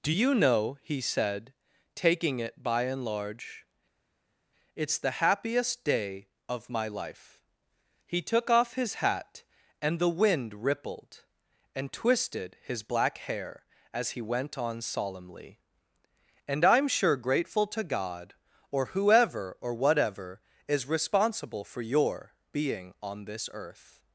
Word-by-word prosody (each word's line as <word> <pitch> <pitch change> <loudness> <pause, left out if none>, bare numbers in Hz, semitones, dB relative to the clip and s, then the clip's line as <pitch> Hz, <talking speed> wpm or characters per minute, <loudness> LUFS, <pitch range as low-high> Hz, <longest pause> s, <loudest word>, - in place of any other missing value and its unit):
"Do 150 - +1
you 230 - +4
know," 130 - +4
he 145 -4 -4
said, 105 +1 -1 0.4
"taking 170 -7 +3
it 115 -1 -6
by 120 0 +1
and 130 0 -3
large, 105 0 -6 1.1
it's 155 -1 +1
the 135 -1 -2
happiest 240 +7 +2
day 100 -1 -1 0.2
of 125 -1 -6
my 110 -2 -1
life." 105 -1 -10 0.6
He 175 0 -1
took 230 +4 +1
off 235 0 +5
his 250 -5 -1
hat, - - -2 0.4
and 155 +3 0
the 175 0 +3
wind 170 - +2
rippled 140 +7 -4 0.5
and 135 0 -5
twisted 240 - 0
his 115 -3 -5
black 115 +1 +1
hair - - -7 0.3
as 120 +1 -2
he 125 - -7
went 125 +6 -3
on 115 -3 -4
solemnly, 95 -5 -6 0.9
"And 145 +3 -2
I'm 255 +10 +8
sure 190 - +3
grateful 135 - +1
to 220 +1 -3
God, 90 - -5 0.4
or 135 +6 -2
whoever 205 - +5
or 120 0 -3
whatever 110 -9 +1 0.3
is 145 -3 +1
responsible 165 - 0
for 125 - -8
your 140 +6 0 0.2
being 110 -12 -3
on 100 0 -8
this 105 +2 -5
earth. - - -14
135 Hz, 135 wpm, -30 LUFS, 110-180 Hz, 1.1 s, I'm